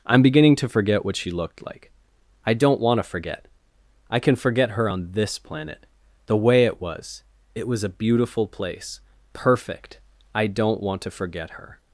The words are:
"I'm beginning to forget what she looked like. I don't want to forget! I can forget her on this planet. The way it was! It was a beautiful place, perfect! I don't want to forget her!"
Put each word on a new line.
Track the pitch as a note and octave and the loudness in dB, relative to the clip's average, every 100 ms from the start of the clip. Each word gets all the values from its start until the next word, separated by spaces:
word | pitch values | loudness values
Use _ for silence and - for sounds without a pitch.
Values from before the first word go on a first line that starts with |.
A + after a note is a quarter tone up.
"I'm | - B2 | 4 6
beginning | C3 D3 D3+ C#3+ | 6 6 6 6
to | B2 | 2
forget | A2+ G2+ G#2 | 0 2 0
what | G2 | 0
she | - F#2 | -6 -6
looked | F2 E2 - | -6 -8 -10
like. | - - - _ _ _ _ _ | -16 -16 -20 _ _ _ _ _
I | - | -2
don't | A2+ C#3 C3 | 2 2 2
want | A2+ A#2 | 2 0
to | |
forget! | - F2+ D#2+ - _ _ _ _ _ _ _ | -2 -8 -8 -12 _ _ _ _ _ _ _
I | A#2+ | -2
can | D3+ | 0
forget | B2+ B2+ A#2 B2 | 0 0 0 -2
her | G#2 A2 | -2 -4
on | F#2 F2 | -4 -6
this | G2 G#2 - | -4 -4 -6
planet. | - D#2+ - - _ _ _ _ - | -12 -14 -12 -16 _ _ _ _ -2
The | G#2+ | 2
way | A2+ B2 | 4 4
it | A#2 - | 4 0
was! | F2 D#2+ - - _ _ _ | -10 -10 -14 -20 _ _ _
It | A#2 A#2+ | -10 -6
was | A#2 | -4
a | G2+ | -4
beautiful | F#2 A2 A#2 A#2+ - G#2 | -4 0 2 2 -2 -6
place, | - F#2 D#2+ - - _ _ _ | -6 -8 -8 -14 -18 _ _ _
perfect! | - B2+ B2+ - F2 - - _ _ _ | -2 2 2 -2 -14 -14 -20 _ _ _
I | G#2+ G#2+ | -4 -2
don't | G2 A2 A2 | 0 -2 -2
want | G2 F#2+ | -4 -6
to | F#2+ | -10
forget | - F#2 E2+ D#2+ | -10 -10 -10 -12
her!" | - - - _ | -16 -20 -20 _